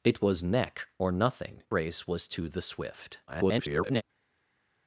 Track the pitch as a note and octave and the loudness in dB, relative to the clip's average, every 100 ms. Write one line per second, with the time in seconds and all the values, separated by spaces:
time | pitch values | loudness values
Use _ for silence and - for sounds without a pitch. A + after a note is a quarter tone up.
0 | - - G2+ F2+ F2 B2 F#2+ - - _ | 4 4 2 2 2 0 0 -6 -14 _
1 | F#2 F2+ A#2+ - - G#2+ _ F#2+ D#2+ E2+ | 0 2 2 0 -12 -12 _ 0 0 -6
2 | - E2+ - - E2 F2 - - - - | -4 -4 -4 -6 -4 -6 -8 -8 -10 -10
3 | - - - D#2 F#2+ A#2 - C#2+ - B2+ | -20 -20 -12 2 2 2 0 -2 0 -2
4 | - _ _ _ _ _ _ _ | -2 _ _ _ _ _ _ _